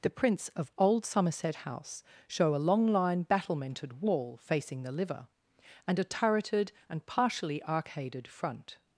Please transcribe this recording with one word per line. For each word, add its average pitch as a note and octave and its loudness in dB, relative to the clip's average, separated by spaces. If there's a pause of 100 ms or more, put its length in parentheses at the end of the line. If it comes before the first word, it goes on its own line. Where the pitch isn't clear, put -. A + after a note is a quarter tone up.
The - 2
prints - 0
of - -6
old G#3+ 6
Somerset E3 2
House - -10 (240)
show D#3 2
a - 0
long F#3+ 4
line F3+ 2
battlemented C#3 -2
wall C#3+ 0
facing C#3 -4
the B2+ -8
liver, D#3 -6 (600)
and F3 2
a F#3+ 0
turreted G#3+ 0 (160)
and D#3+ -8
partially F3 0
arcaded C#3+ -4
front. - -8 (180)